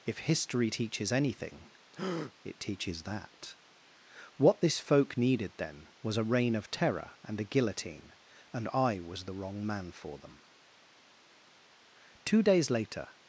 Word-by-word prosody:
If 115 - -4
history 125 -7 +2
teaches 110 -1 -2
anything, 130 -3 -2 0.7
it - - -12
teaches 95 -5 -5
that. 100 -1 -10 0.8
What - - +6
this 165 -4 +4
folk 140 -3 +4
needed, 120 -5 +2
then, 75 0 -9
was 110 0 -2
a 115 - +2
Reign 120 0 +3
of 105 - -4
Terror - - -1
and 105 0 -6
a - - -2
guillotine, 115 -2 -2 0.4
and 115 -3 -4
I 125 -8 +2
was 90 +2 -9
the 95 0 -9
wrong 100 +2 -7
man 100 -5 -5
for 75 -4 -13
them. - - -21 1.8
Two 220 +2 +6
days 180 -10 +6
later 110 -5 -3
110 Hz, 140 wpm, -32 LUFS, 95-125 Hz, 1.8 s, What